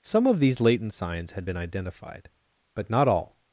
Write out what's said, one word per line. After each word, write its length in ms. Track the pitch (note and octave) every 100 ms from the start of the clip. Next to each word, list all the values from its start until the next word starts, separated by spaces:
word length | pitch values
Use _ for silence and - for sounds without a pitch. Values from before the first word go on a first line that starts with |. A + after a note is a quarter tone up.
Some 240 | - G#3+ B3+
of 120 | G3
these 200 | C#3 B2+
latent 340 | A#2 A#2+ A2
signs 400 | - F2 E2+ E2+
had 120 | -
been 140 | F#2 F2
identified, 720 | E2+ F#2+ F#2 - - - - _ _ _ _
but 140 | - G2+
not 200 | A2+ C#3
all. 320 | F2+ - _ _